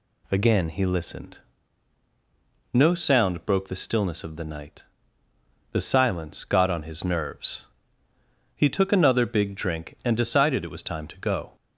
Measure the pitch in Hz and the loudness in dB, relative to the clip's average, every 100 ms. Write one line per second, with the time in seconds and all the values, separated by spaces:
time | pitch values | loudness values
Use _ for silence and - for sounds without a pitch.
0 | _ _ _ 98 113 107 82 87 95 90 | _ _ _ 2 4 4 0 -2 0 0
1 | - - - - _ _ _ _ _ _ | -2 -12 -14 -20 _ _ _ _ _ _
2 | _ _ _ _ _ _ _ 120 156 175 | _ _ _ _ _ _ _ 4 4 2
3 | - 135 98 87 - 98 - 98 - 110 | 2 4 4 0 0 -2 0 -6 -2 0
4 | 95 80 82 80 78 73 73 - _ _ | 0 -4 -10 -8 -8 -8 -12 -18 _ _
5 | _ _ _ _ _ _ _ 98 - 131 | _ _ _ _ _ _ _ -2 2 2
6 | 131 87 80 - - 95 92 85 78 78 | 2 0 -8 -12 0 2 2 0 -6 -6
7 | 92 85 73 - - - - _ _ _ | -2 -2 -2 -6 -8 -8 -14 _ _ _
8 | _ _ _ _ _ _ 143 - 190 196 | _ _ _ _ _ _ 0 2 2 4
9 | 147 123 117 107 101 98 95 82 80 - | 4 4 2 2 0 -2 -4 -4 -8 -6
10 | 123 113 120 143 147 120 80 82 - 80 | -2 0 0 2 2 0 -4 -10 -8 -8
11 | 78 - 104 90 - _ _ | -8 -8 -4 -4 -6 _ _